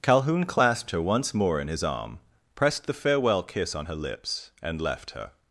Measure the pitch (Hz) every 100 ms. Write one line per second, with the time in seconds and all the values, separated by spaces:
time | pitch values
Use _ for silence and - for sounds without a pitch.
0 | - 131 139 170 180 - 123 113 - 87
1 | 85 113 135 107 95 76 71 80 82 64
2 | 55 58 _ _ _ - 143 147 - 139
3 | 143 143 120 98 90 104 87 78 76 78
4 | 73 53 - - - _ 82 80 80 65
5 | - 62 53 _ _